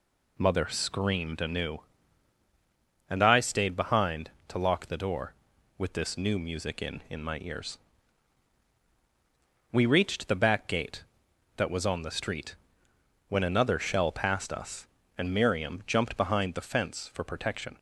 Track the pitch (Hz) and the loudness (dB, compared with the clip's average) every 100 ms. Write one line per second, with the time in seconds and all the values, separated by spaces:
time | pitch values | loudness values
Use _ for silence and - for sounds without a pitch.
0 | _ _ _ - 92 90 78 - - - | _ _ _ 2 4 4 0 -2 -4 0
1 | 98 95 80 80 80 87 82 76 _ _ | 0 0 -2 -4 -2 -2 -4 -6 _ _
2 | _ _ _ _ _ _ _ _ _ _ | _ _ _ _ _ _ _ _ _ _
3 | _ 95 107 123 - - 98 87 92 113 | _ 6 8 8 4 0 0 0 2 2
4 | 92 80 80 _ - 92 92 87 - 85 | 2 -2 -8 _ -8 0 0 0 -2 -6
5 | 95 80 67 _ _ _ _ - 92 - | -4 -4 -8 _ _ _ _ -6 -4 -2
6 | 80 - 98 101 82 80 80 - 71 67 | -4 -2 0 0 -2 -6 -6 -6 -8 -8
7 | - 80 78 78 - 73 - - _ _ | -10 -8 -6 -6 -8 -8 -10 -14 _ _
8 | _ _ _ _ _ _ _ _ _ _ | _ _ _ _ _ _ _ _ _ _
9 | _ _ _ _ _ _ _ 120 117 156 | _ _ _ _ _ _ _ 4 6 6
10 | 202 - - 95 110 104 - 87 - - | 4 -4 -2 2 4 2 0 -4 -4 -10
11 | - _ _ _ _ - 90 90 98 90 | -18 _ _ _ _ -2 0 0 0 -2
12 | 78 - - 82 - - _ _ _ _ | -4 -6 -4 -6 -8 -16 _ _ _ _
13 | _ _ _ 98 90 95 123 85 - 98 | _ _ _ 0 2 2 2 0 0 2
14 | 82 - 98 98 - 73 - - - _ | 2 0 0 0 -2 -8 -8 -14 -16 _
15 | _ - 90 95 120 85 76 - - 113 | _ -6 -2 4 4 2 -4 -8 -2 0
16 | 117 - 92 104 95 87 - 123 90 - | 0 -2 0 2 0 -4 -4 -4 -2 -8
17 | - - 85 87 113 - - - | -12 -10 -8 -4 -6 -6 -10 -12